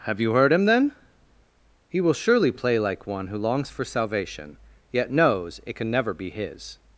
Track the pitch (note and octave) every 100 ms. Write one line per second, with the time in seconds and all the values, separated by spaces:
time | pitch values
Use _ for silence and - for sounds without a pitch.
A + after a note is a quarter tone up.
0 | - G#2 A2+ A#2+ C#3 E3+ G3+ A#3 C#4+ -
1 | _ _ _ _ _ _ _ _ _ F3+
2 | E3+ D3 - A#3+ D#3+ - B2 A#2 G#2 F#2+
3 | - G2 F#2+ G#2 A2 C3 C#3 - B2 B2
4 | A2 G#2 F#2 - D2 C#2+ - _ _ A#2+
5 | B2 C#3 D#3+ G2 E2+ - - - A2+ A#2+
6 | A2+ E2 F#2 G#2+ F#2 B1+ - - _